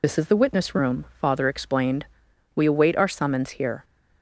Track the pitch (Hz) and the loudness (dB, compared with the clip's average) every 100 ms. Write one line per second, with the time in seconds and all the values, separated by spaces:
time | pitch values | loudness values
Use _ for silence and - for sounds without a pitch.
0 | 147 - 156 214 277 190 - - 135 127 | 0 -2 0 2 2 0 -2 -2 0 -2
1 | - _ 143 135 135 135 - 131 127 135 | -8 _ -2 0 -2 -4 -4 0 0 -2
2 | - _ _ _ _ - 151 147 156 165 | -8 _ _ _ _ 0 0 4 2 4
3 | 190 - 143 135 127 - 131 113 _ _ | -2 0 -2 -2 -4 -4 -6 -6 _ _
4 | _ _ | _ _